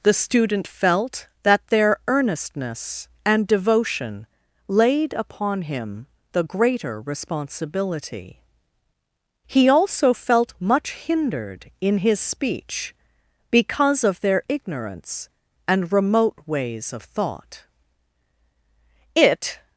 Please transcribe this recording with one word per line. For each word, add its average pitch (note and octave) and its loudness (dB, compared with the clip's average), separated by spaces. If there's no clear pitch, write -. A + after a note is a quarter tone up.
The G#3 4
student G#3+ 0
felt G3 -2
that G3+ 4
their G#3+ 2
earnestness D#3 -4
and G#3+ 4
devotion F#3+ 0
laid C4 2
upon G3+ -6
him A#2+ -8
the F3 0
greater F3 -2
responsibility; D3+ -6
he C4 4
also C#4 4
felt A#3+ 0
much A3+ 0
hindered D#3 -4
in G3 0
his A3 2
speech - -6
because C#4 2
of G3 0
their F#3+ 0
ignorance B2 -8
and F3+ 0
remote G3+ 2
ways B2 -6
of A2+ -10
thought. - -8
It - 4